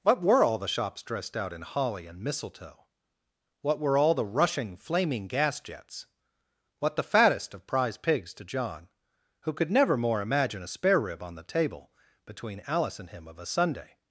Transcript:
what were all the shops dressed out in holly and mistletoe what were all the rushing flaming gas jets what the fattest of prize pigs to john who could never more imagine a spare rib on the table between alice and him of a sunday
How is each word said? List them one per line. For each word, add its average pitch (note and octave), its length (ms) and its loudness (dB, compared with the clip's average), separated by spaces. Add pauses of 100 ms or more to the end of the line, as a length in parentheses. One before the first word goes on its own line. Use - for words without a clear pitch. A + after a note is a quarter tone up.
what G3+ 200 4
were G#3+ 200 6
all A2+ 140 2
the F#2+ 160 -4
shops G#2 300 -4
dressed A2 340 -6
out F#2+ 160 -4
in E2 80 -12
holly G#2 460 -4
and F2 160 -10
mistletoe G2+ 640 -8 (720)
what D3 180 0
were C#3 200 4
all D#3 160 6
the B2+ 100 0
rushing A2 500 0
flaming D3 520 -2
gas C#3 320 -2
jets - 480 -16 (720)
what D3 160 0
the D3+ 80 0
fattest G#3 500 4
of F#2+ 140 -16
prize B2+ 300 0
pigs C3 360 0
to G#2 120 -14
john F#2 420 -6 (540)
who D#3+ 100 -2
could D3+ 200 -2
never G#3+ 260 6
more A#2 240 2
imagine A2 420 0
a F2 60 -12
spare F#3 320 2
rib F2+ 200 -6
on F2 140 -10
the E2 80 -14
table A#2+ 480 -2 (340)
between G#2 420 -10
alice D3 320 -2
and F2+ 100 -14
him E2 180 -14
of E2 120 -16
a F2 80 -10
sunday E3+ 500 -2 (140)